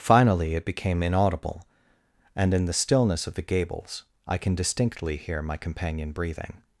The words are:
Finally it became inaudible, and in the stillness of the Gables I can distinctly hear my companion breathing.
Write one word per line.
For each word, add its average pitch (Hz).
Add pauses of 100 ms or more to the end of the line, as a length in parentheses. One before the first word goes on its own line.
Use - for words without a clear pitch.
Finally 95
it 82
became 87
inaudible, 87 (720)
and 95
in 90
the 87
stillness 117
of -
the 95
Gables - (260)
I 92
can 92
distinctly 87
hear 76
my 78
companion 80
breathing. 82 (160)